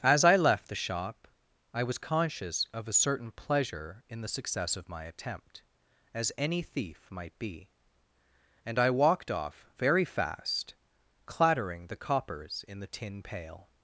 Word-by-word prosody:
As 145 0 +8
I 175 +2 +11
left 170 -6 +4
the - - -8
shop, - - -4 0.5
I 120 +1 0
was 125 0 -2
conscious 155 - -1
of 115 -1 -8
a 110 - -6
certain 125 0 +5
pleasure 115 - -3
in 115 -1 -9
the 110 - -7
success 95 -8 -1
of 90 -2 -13
my 85 -2 -9
attempt, 80 +1 -11 0.5
as 115 -1 0
any 165 +5 0
thief 115 - -8
might 90 -3 -11
be; 95 -9 -9 1.0
and 115 +1 -6
I 125 +1 +6
walked 145 +8 +4
off - - -6
very 170 +8 +4
fast, - - -3 0.5
clattering 110 - +2
the - - -9
coppers - - -3
in 100 0 -12
the 100 - -9
tin 100 -3 -9
pail. 80 -2 -12
115 Hz, 155 wpm, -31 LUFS, 90-145 Hz, 1.0 s, I